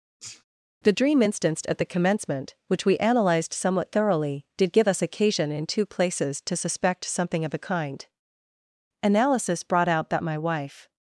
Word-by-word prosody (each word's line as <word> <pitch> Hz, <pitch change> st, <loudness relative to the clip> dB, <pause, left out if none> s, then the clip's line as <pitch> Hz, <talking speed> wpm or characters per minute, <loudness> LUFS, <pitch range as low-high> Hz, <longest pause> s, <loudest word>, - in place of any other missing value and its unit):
The 210 Hz, -, +6 dB
dream 265 Hz, +5 st, +4 dB
instanced 180 Hz, -7 st, 0 dB
at 165 Hz, -, -2 dB
the 170 Hz, -, -1 dB
commencement, 175 Hz, -7 st, -1 dB
which 185 Hz, 0 st, -2 dB
we 190 Hz, -, +4 dB
analyzed 190 Hz, -8 st, +2 dB
somewhat 185 Hz, -3 st, -1 dB
thoroughly, 155 Hz, -10 st, 0 dB
did 190 Hz, -3 st, +2 dB
give 220 Hz, 0 st, +5 dB
us 190 Hz, -2 st, +2 dB
occasion 175 Hz, -3 st, 0 dB
in 150 Hz, +2 st, -5 dB
two 210 Hz, +2 st, 0 dB
places 175 Hz, -7 st, -2 dB
to 180 Hz, -, -4 dB
suspect 180 Hz, +2 st, -1 dB
something 175 Hz, -3 st, -2 dB
of 155 Hz, -, -6 dB
the 160 Hz, -, -5 dB
kind. 155 Hz, -8 st, -5 dB, 1.0 s
Analysis 210 Hz, -4 st, +2 dB
brought 175 Hz, 0 st, +2 dB
out 160 Hz, -2 st, +1 dB
that -, -, -1 dB
my 155 Hz, -2 st, -3 dB
wife 155 Hz, -3 st, -5 dB
175 Hz, 160 wpm, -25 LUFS, 160-205 Hz, 1.0 s, The